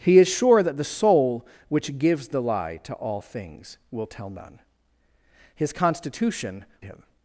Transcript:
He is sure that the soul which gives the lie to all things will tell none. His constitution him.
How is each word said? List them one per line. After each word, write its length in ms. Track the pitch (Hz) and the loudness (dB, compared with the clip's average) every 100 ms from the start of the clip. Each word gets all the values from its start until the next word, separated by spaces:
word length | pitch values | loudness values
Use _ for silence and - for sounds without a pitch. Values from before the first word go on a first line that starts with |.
He 160 | - 185 | 8 8
is 100 | 185 | 6
sure 360 | - 247 226 | 2 4 6
that 140 | 175 143 | 4 -4
the 60 | |
soul 600 | 147 - 220 170 127 120 - _ _ | -8 0 4 4 2 -4 -10 _ _
which 300 | 151 147 139 | -4 -4 -2
gives 300 | 156 165 127 | 0 0 -4
the 120 | 139 | -4
lie 380 | 120 104 82 82 | -2 -4 -6 -10
to 100 | - | -14
all 260 | - 113 104 | -10 -8 -8
things 560 | - 117 92 73 - - _ | -10 -14 -14 -18 -20 -20 _
will 160 | 120 107 | -10 -10
tell 240 | - 98 | -12 -14
none. 280 | 92 - - _ _ _ _ _ _ _ _ _ | -14 -18 -20 _ _ _ _ _ _ _ _ _
His 160 | _ 151 | _ -6
constitution 960 | - 175 156 143 - 233 - 107 95 101 _ | 0 -2 0 -10 -4 -4 -4 -10 -12 -20 _
him. 220 | 101 - _ _ | -20 -20 _ _